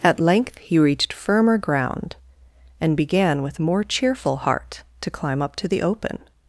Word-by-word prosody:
At 175 -2 +5
length 180 +9 +2
he 165 - +1
reached 145 -2 +3
firmer 225 +2 +3
ground, 145 -9 -3 0.6
and 155 -1 +1
began 155 -2 +2
with 140 +4 -6
more 175 +6 +1
cheerful 255 - -1
heart - - -3 0.2
to - - -5
climb 135 +1 -4
up 140 - -5
to 195 - -4
the 195 0 -1
open. 205 +6 -3
170 Hz, 165 wpm, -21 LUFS, 145-205 Hz, 0.6 s, At